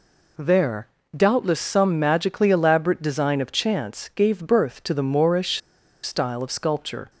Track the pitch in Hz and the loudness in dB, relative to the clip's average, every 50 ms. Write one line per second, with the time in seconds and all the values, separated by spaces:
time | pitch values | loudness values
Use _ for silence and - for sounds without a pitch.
0 | _ _ _ _ _ _ _ - 147 147 180 190 160 127 110 104 - _ _ _ | _ _ _ _ _ _ _ -8 0 2 2 2 2 0 -4 -6 -10 _ _ _
1 | _ _ - 143 196 202 240 254 - 185 165 - - - - 202 196 190 170 156 | _ _ 0 2 2 2 2 2 0 0 -2 -2 -4 0 2 2 2 2 2 0
2 | 147 147 156 170 - 190 - - 214 202 190 175 160 160 160 160 156 175 180 - | 2 2 0 0 0 -4 0 2 2 2 4 4 4 4 2 2 2 0 -2 -2
3 | 156 151 131 151 143 143 143 139 131 - - - - 220 214 156 120 101 - - | -2 -4 -2 0 0 0 0 0 -2 -4 -4 -4 -2 -2 -2 -2 -4 -6 -10 -12
4 | - - _ - 202 214 214 175 170 - 233 226 165 131 - - _ - 160 139 | -16 -12 _ 0 2 2 2 -2 0 2 2 2 2 0 -4 -10 _ -4 -2 -2
5 | 135 135 139 147 156 165 175 180 185 - - - _ _ _ _ _ _ _ _ | 0 0 2 2 2 2 2 0 -2 -4 -6 -8 _ _ _ _ _ _ _ _
6 | - - - - 135 123 120 120 127 120 - - - 160 151 143 _ - - 117 | -14 -8 -4 -4 -4 -2 -4 -6 -6 -6 -8 -4 -2 -2 -2 -2 _ -10 -10 -10
7 | 107 - _ _ | -12 -12 _ _